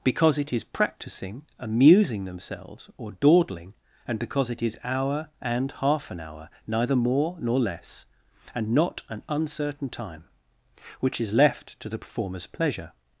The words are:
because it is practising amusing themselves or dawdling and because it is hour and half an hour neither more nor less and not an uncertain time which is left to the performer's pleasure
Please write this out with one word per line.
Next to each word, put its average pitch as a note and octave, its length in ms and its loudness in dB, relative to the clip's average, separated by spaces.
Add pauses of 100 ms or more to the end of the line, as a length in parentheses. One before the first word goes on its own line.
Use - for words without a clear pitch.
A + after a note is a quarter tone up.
because C#3+ 340 2
it D3 140 -4
is - 120 -2
practising - 800 -6 (160)
amusing B2+ 640 6
themselves F#2 720 -12
or G#2+ 140 -10
dawdling C#3 640 4 (340)
and A2+ 100 -2
because B2+ 320 -2
it A#2+ 120 -4
is A#2 220 -2
hour C#3 460 -2 (120)
and B2+ 380 -2
half C#3+ 320 0
an F2 80 -8
hour D#2 300 -12 (160)
neither A#2+ 300 0
more C3+ 440 2
nor B2+ 200 0
less F#2+ 460 -4 (500)
and A2 160 -2
not D3 380 0
an G#2 200 -8
uncertain D3 600 -4
time D#2+ 360 -10 (760)
which C3 220 -2
is G#2 120 -2
left - 460 2
to A2 100 -10
the G#2+ 100 -6
performer's F#2 480 -8
pleasure A2+ 460 -4 (260)